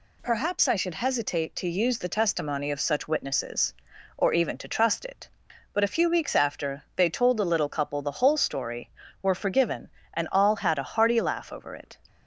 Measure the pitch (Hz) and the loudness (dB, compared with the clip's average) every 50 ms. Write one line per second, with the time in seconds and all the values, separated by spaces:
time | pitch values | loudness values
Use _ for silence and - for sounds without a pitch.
0 | _ _ _ _ - - 233 214 254 349 359 - - 285 226 180 - 185 170 - | _ _ _ _ -2 -2 -2 0 0 -4 0 0 0 0 0 0 -2 -4 -4 -2
1 | 233 269 254 247 214 - - 170 160 160 - - - 175 170 185 226 254 240 - | -2 -2 0 -2 -4 -2 -2 -2 -2 -2 -4 -4 -4 -2 0 2 2 0 0 -2
2 | - 180 - 214 220 208 - - 160 147 143 139 143 147 143 139 - - 156 147 | -4 -4 0 0 0 0 0 -4 -4 -2 -2 -2 -2 -4 -4 -4 0 0 0 -2
3 | - - 156 - - 139 - - - - - - - - - - _ - - - | 0 -2 -2 -2 0 -2 -4 -4 -4 -4 -4 -4 -4 -4 -6 -16 _ -20 -20 -20
4 | - - - - - - - 170 170 151 - - - - - - 226 220 - - | -20 -20 -2 0 2 2 4 2 0 0 -4 -8 -8 -8 0 2 2 2 2 -4
5 | - - - _ - - _ _ _ _ - - - _ _ 202 202 196 - - | -8 -14 -14 _ -20 -20 _ _ _ _ -20 -20 -20 _ _ 0 0 0 2 0
6 | 339 339 339 339 311 - - 170 143 143 - - 147 139 139 139 - _ _ - | 2 2 2 0 0 2 2 2 2 2 0 -4 -4 -4 -4 -6 -12 _ _ 2
7 | 180 170 - - 247 247 247 214 202 175 170 156 151 143 - - 147 - 147 143 | 2 2 2 2 4 4 4 4 2 2 4 2 2 0 0 -2 -2 0 -2 -2
8 | 139 147 139 - 247 277 311 302 - - - 139 123 117 120 120 - _ - - | -2 -4 0 4 4 4 4 4 -2 -2 -2 -4 -4 -4 -6 -8 -10 _ -20 -20
9 | - - - _ - 190 185 - - 196 185 262 247 175 135 120 - - - - | -20 -20 -18 _ 0 0 0 2 -2 0 2 2 2 2 0 -6 -6 -14 -20 -20
10 | - - - 165 165 - - 190 202 208 214 208 185 180 156 143 135 - - 220 | -20 -8 -6 -6 -4 0 2 4 4 4 2 2 0 0 0 0 -4 -4 0 2
11 | 220 233 240 226 190 156 120 117 - - - 107 - - 82 76 - _ - _ | 2 4 4 2 2 0 -2 -4 -6 -10 -12 -12 -10 -12 -12 -14 -14 _ -20 _
12 | _ - _ _ _ | _ -20 _ _ _